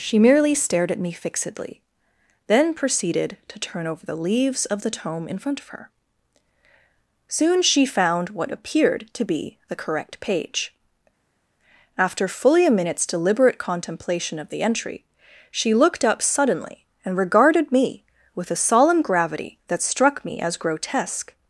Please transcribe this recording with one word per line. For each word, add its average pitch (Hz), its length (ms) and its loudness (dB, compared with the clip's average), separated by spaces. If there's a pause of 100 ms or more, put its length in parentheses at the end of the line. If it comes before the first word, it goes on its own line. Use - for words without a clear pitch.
She - 160 0
merely 285 380 6
stared 175 340 0
at 165 100 -4
me 175 120 -4
fixedly, - 720 -10 (640)
then 302 260 4
proceeded 170 640 -2 (100)
to - 120 -18
turn 170 260 -8
over 160 180 -8
the - 140 -8
leaves 240 480 0
of 208 160 -4
the 226 80 -4
tome 165 380 -8
in 190 100 -8
front 277 220 -6
of - 80 -20
her. - 240 -18 (1400)
Soon 349 340 2
she - 240 4
found 175 460 0
what 190 200 -6
appeared - 640 -2
to - 100 -6
be - 360 -6 (100)
the 175 60 -8
correct - 440 -8
page. - 560 -6 (1200)
After 185 300 0
fully 311 360 4
a 339 80 6
minute's 175 360 0
deliberate 208 500 2
contemplation 175 800 -6
of 151 120 -12
the 151 120 -6
entry, - 420 -4 (460)
she - 240 0
looked 285 320 4
up 220 160 2
suddenly - 640 -2 (180)
and 185 140 -4
regarded 269 540 4
me 254 340 0 (300)
with 180 160 -8
a 170 120 -2
solemn 302 380 4
gravity 165 680 -2
that 175 140 -2
struck - 420 0
me - 160 -8
as 170 180 -4
grotesque. - 760 -6 (160)